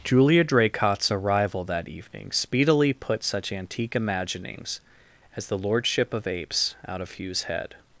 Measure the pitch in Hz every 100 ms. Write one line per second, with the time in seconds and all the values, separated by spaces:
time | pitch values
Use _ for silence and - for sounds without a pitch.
0 | - 127 139 170 160 131 110 - 104 101
1 | - 101 101 101 104 95 90 85 - 82
2 | - - 50 - - 123 143 147 147 131
3 | - 110 - 101 - 98 92 - 117 120
4 | 110 92 92 92 - - - - _ -
5 | - _ _ - - 101 101 117 123 -
6 | 123 113 95 90 78 - - - - 92
7 | 90 - 95 90 - 85 - - _ _